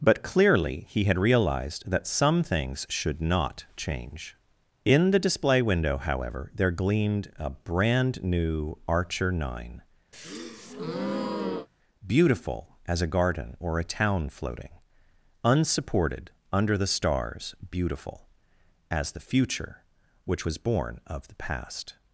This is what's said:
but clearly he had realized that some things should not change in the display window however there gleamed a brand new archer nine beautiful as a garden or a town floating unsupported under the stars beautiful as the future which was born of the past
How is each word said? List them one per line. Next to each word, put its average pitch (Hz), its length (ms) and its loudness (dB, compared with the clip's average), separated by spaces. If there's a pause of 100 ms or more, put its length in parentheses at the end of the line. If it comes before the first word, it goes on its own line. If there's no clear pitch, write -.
but - 220 6
clearly 98 640 2
he 107 140 2
had 95 160 4
realized 90 720 2
that - 160 0
some 160 340 2
things 69 480 -4
should 78 320 -4
not 82 440 -2 (120)
change - 580 -8 (480)
in 160 280 6
the 196 80 4
display 139 420 2
window 82 360 2
however 65 580 -6
there 92 160 2
gleamed 104 680 -2
a 71 140 -6
brand 117 720 0
new 82 640 0
archer 87 440 0
nine 64 520 -6 (2250)
beautiful 113 680 2 (100)
as 87 140 0
a 90 60 2
garden 80 520 0
or 82 200 -2
a 85 60 0
town 98 440 0
floating 60 400 -8 (760)
unsupported 117 840 2 (220)
under 104 240 4
the 95 100 2
stars - 680 -2 (160)
beautiful 82 560 -4 (640)
as 76 220 -2
the - 80 -12
future - 640 -2 (440)
which 90 200 0
was 80 140 -2
born 69 480 -2
of 71 220 -8
the - 80 -20
past - 580 -8 (200)